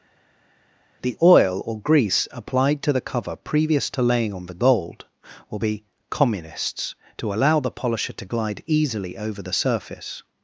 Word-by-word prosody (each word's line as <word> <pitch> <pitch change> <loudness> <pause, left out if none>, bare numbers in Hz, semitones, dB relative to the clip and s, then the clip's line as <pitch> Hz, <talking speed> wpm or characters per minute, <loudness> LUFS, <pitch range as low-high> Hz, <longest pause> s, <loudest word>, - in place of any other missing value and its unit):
The 125 0 -2
oil 95 - +7
or 110 -2 -6
grease 140 -8 +3
applied 135 +4 0
to 145 - +2
the 130 - 0
cover 120 -1 -4
previous 155 -1 0
to 130 - -2
laying 120 -4 +1
on 90 -1 -9
the 90 0 -11
gold 110 -5 +1 0.4
will 105 - -6
be 105 0 -3 0.2
communists 100 - -2 0.2
to 105 - -3
allow 150 +9 +4
the 130 -3 -3
polisher 115 -3 -3
to - - -10
glide 110 +1 -4
easily 120 - -1
over 105 0 -6
the - - -9
surface. - - -2
115 Hz, 155 wpm, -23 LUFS, 105-140 Hz, 0.4 s, oil